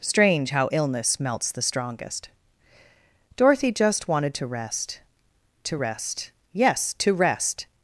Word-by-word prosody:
Strange 180 -11 +4
how 135 -1 +1
illness 130 -6 +1
melts 130 -5 -2
the 125 - -10
strongest! 120 -1 -4 1.1
Dorothy 270 0 +5
just 215 -4 +1
wanted 145 -3 0
to 135 - -5
rest 115 -3 -6 0.6
to - - -3
rest - - -5 0.2
yes, 250 +8 +2
to 200 -2 +3
rest! 180 -2 +1
150 Hz, 125 wpm, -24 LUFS, 125-210 Hz, 1.1 s, Dorothy